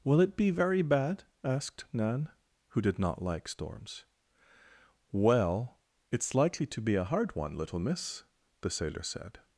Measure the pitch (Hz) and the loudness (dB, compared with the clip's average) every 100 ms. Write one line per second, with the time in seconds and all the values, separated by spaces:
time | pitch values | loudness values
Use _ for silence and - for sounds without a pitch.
0 | - 151 185 - 202 175 180 190 156 143 | 6 6 6 4 2 4 2 2 4 2
1 | 139 196 - _ 139 131 - - - 117 | 2 -4 -10 _ -2 -2 -4 -14 -8 -2
2 | 110 127 156 _ _ _ _ - 101 92 | -2 -2 -6 _ _ _ _ 0 0 2
3 | 92 - 90 82 - - 76 - - - | -2 -2 -4 -4 -6 -10 -10 -10 -14 -16
4 | _ _ _ _ _ - - - _ _ | _ _ _ _ _ -20 -20 -20 _ _
5 | _ 98 107 123 90 95 123 _ _ _ | _ 2 4 6 4 0 -4 _ _ _
6 | _ 120 - 131 160 - 143 - 110 98 | _ -4 0 2 0 0 -6 -2 0 0
7 | 92 175 233 - 76 76 78 90 101 170 | 2 -2 -2 -4 -6 -6 -6 -2 -2 -4
8 | - - _ _ _ _ - - 78 - | -6 -12 _ _ _ _ -6 -4 -4 -6
9 | - 82 87 - _ | -10 -10 -12 -16 _